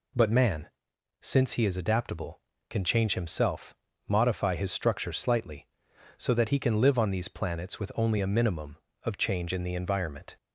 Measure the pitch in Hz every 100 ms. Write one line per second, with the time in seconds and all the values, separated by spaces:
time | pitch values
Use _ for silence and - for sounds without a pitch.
0 | _ 120 107 117 120 78 78 _ _ _
1 | _ _ - 135 131 - 107 90 85 110
2 | - 82 76 - _ _ _ 107 92 117
3 | 113 - 90 - 110 78 - - _ _
4 | - 104 120 107 95 85 95 - 120 107
5 | - - - 120 82 76 _ _ _ _
6 | - - - 117 113 139 123 107 131 127
7 | 107 92 90 - 92 85 85 - 98 -
8 | 113 107 98 104 117 82 73 73 _ _
9 | - 104 - 92 87 95 90 90 90 98
10 | 85 69 - - _